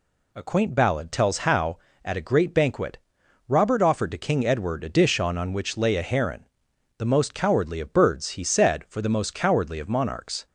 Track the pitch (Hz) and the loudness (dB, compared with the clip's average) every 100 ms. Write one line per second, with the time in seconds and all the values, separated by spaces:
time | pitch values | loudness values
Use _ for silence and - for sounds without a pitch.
0 | _ _ _ - - 196 214 123 117 78 | _ _ _ -16 -2 0 0 2 2 0
1 | 82 - 104 95 165 123 82 85 _ _ | -6 0 0 2 0 0 0 -6 _ _
2 | - 92 80 139 175 156 147 - 82 - | -6 -6 0 2 2 2 0 -2 -10 -10
3 | _ _ _ _ - 143 202 247 175 151 | _ _ _ _ 0 2 2 2 2 2
4 | 95 120 - 147 117 127 90 80 78 151 | -4 -4 -2 0 2 0 -2 -6 0 2
5 | 175 - 87 87 90 98 - - 113 95 | 2 2 0 -2 -2 -4 -4 -2 0 0
6 | - 131 104 60 _ _ _ _ _ _ | 0 -2 -2 -6 _ _ _ _ _ _
7 | 117 139 143 - 196 151 80 82 73 175 | 0 0 0 -2 0 0 0 -6 0 4
8 | 143 69 - - 87 - 120 76 - 110 | 4 2 -8 -8 -2 2 2 2 -6 -6
9 | 107 110 98 - 185 151 78 80 76 123 | -2 -2 -2 -2 0 0 0 -6 -4 -2
10 | 123 62 - - - | -2 -6 -10 -14 -12